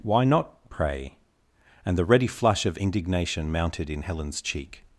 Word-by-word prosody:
Why 115 Hz, +2 st, +4 dB
not, 145 Hz, +5 st, +1 dB
pray?" 70 Hz, -4 st, -4 dB, 0.7 s
and 90 Hz, -, 0 dB
the 90 Hz, -, +2 dB
ready 125 Hz, +3 st, +6 dB
flush 110 Hz, -2 st, +2 dB
of 95 Hz, -5 st, -1 dB
indignation 90 Hz, -5 st, -2 dB
mounted 85 Hz, -1 st, -2 dB
in 75 Hz, -1 st, -5 dB
Helen's 75 Hz, -1 st, -6 dB
cheek. 70 Hz, -, -6 dB
85 Hz, 155 wpm, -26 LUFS, 80-105 Hz, 0.7 s, ready